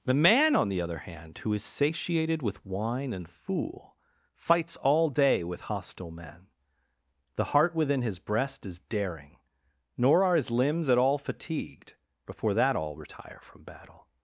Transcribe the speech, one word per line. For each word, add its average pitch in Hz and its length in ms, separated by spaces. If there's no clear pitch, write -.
The 127 100
man, 233 420
on 127 140
the 92 120
other 82 180
hand, 80 400
who 107 140
is 104 100
satiated 160 800
with 110 240
wine 113 480
and 90 160
fool, - 680
fights 165 440
all 156 320
day 131 340
with 87 180
hostile 92 500
men, 85 360
the 107 100
heart 165 300
within 143 260
his 110 180
breast 117 460
is 90 140
daring, 98 580
nor 147 260
are 180 120
his 131 140
limbs 143 380
at 123 100
all 135 200
fatigued - 760
before 101 280
that 123 220
all 78 200
retire - 460
from - 220
battle. - 440